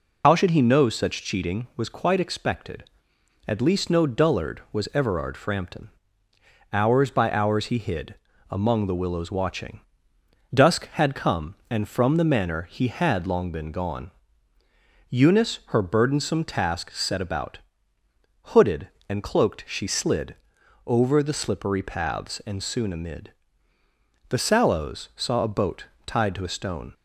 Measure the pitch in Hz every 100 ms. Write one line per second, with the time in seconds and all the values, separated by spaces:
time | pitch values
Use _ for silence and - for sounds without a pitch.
0 | _ _ 143 165 190 160 120 139 127 -
1 | 95 - - 98 87 98 120 - 113 -
2 | 175 185 175 - 131 98 - - - _
3 | _ _ _ _ - 101 131 196 - 170
4 | 156 113 160 110 73 58 - 107 101 143
5 | 127 87 67 67 - 101 90 - - _
6 | _ _ _ _ _ _ _ 104 107 127
7 | 139 - 113 104 104 107 - 120 104 80
8 | - - _ _ _ 98 107 113 98 90
9 | 90 87 85 95 92 - - - _ _
10 | _ _ _ _ _ 120 151 - - -
11 | 147 135 - 87 76 - _ 113 104 -
12 | 123 165 165 127 90 80 85 - 123 -
13 | 175 98 85 90 90 80 78 80 90 65
14 | 76 _ _ _ _ _ _ _ _ _
15 | _ 123 143 208 226 - - 117 90 110
16 | 123 143 - 160 156 - 90 87 - -
17 | - 95 90 78 - - _ _ _ _
18 | _ _ _ _ - 233 127 76 - _
19 | - 101 - 175 110 - - - 98 -
20 | 170 92 69 - _ _ _ _ - 120
21 | 127 147 147 143 - 101 101 98 - -
22 | 80 52 - - - 98 - 127 107 82
23 | 85 73 - _ _ _ _ _ _ _
24 | _ _ _ 123 - 220 202 85 71 -
25 | - - - 120 110 101 98 - - _
26 | - 120 104 92 90 - 98 82 58 -